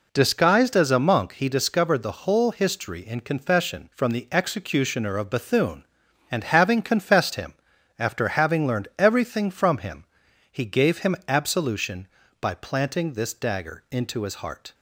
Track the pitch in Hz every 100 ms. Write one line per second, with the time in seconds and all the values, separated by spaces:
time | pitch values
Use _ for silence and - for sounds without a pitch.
0 | _ - 135 - 165 208 254 208 143 131
1 | 151 175 90 - 135 131 - 170 170 143
2 | 110 - - 214 240 - 196 - - 87
3 | 104 120 - 139 - 180 - 80 76 -
4 | 127 117 - 175 185 208 - 147 131 131
5 | 107 98 98 123 - 240 127 73 _ _
6 | _ _ _ 120 - 160 180 233 - 220
7 | - 196 - - 78 - _ _ _ -
8 | 113 - 110 - 156 165 143 110 98 -
9 | 202 240 233 220 202 - 185 143 98 71
10 | - _ _ _ _ - 110 127 147 170
11 | 190 175 - 139 151 185 139 104 - 92
12 | 95 _ _ _ 107 90 - 135 139 175
13 | 165 113 117 - 120 95 80 85 _ 127
14 | 120 123 98 - 85 - - _